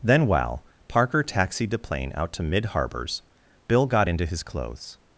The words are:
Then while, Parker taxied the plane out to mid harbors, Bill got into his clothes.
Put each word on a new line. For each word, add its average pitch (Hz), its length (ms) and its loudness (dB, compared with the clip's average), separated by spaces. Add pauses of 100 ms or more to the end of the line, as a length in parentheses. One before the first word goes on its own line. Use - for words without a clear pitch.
Then 139 260 6
while, 62 380 0 (220)
Parker 123 360 2
taxied 101 480 -2
the 113 80 -2
plane 67 360 -4
out 82 180 -4
to 87 100 -4
mid 87 220 0
harbors, 62 560 -4 (460)
Bill 123 180 4
got 110 240 2
into 85 200 0
his 82 160 -6
clothes. - 560 -10 (180)